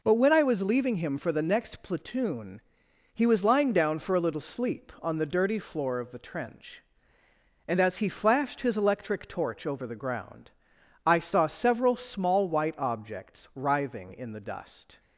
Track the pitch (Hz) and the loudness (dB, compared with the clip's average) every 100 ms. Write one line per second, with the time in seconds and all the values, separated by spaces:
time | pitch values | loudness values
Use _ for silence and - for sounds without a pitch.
0 | 220 226 269 320 277 208 190 247 262 202 | 4 4 6 6 4 2 2 2 2 -2
1 | 160 139 175 151 160 214 - - - 175 | -2 -2 0 0 2 0 -2 -16 -6 -6
2 | - 254 233 123 101 98 _ _ _ _ | -4 -4 -4 -4 -10 -14 _ _ _ _
3 | _ - 233 220 202 269 285 180 156 156 | _ 0 4 4 6 4 4 2 2 -2
4 | - 185 170 147 - - 247 - - - | 0 2 2 -2 -8 -4 -2 -2 -10 -6
5 | 160 160 156 180 190 214 - 156 135 123 | -4 -2 0 0 0 -2 -4 -4 -2 -4
6 | 117 123 - 170 127 - - - _ _ | -6 -12 -10 -10 -10 -14 -20 -20 _ _
7 | _ _ _ _ _ _ - 175 185 180 | _ _ _ _ _ _ -2 2 2 0
8 | 208 - 214 262 277 - 247 208 202 202 | -4 0 2 2 0 -2 -2 2 0 0
9 | - 196 - - 139 107 160 135 123 113 | -4 -6 -6 -4 -4 -4 -6 -6 -8 -8
10 | 131 117 90 - - _ _ _ _ _ | -6 -6 -8 -18 -20 _ _ _ _ _
11 | - 170 - 190 156 - 240 233 247 247 | 2 2 4 2 2 2 2 4 2 0
12 | - 202 180 190 190 156 156 147 135 113 | -6 -2 2 2 2 0 0 -2 -2 -2
13 | 107 98 - - - 135 139 143 139 110 | -6 -12 -12 -18 -16 -4 0 0 0 -8
14 | 92 - 120 107 101 92 - - - - | -12 -12 -12 -10 -10 -10 -12 -20 -20 -20
15 | _ | _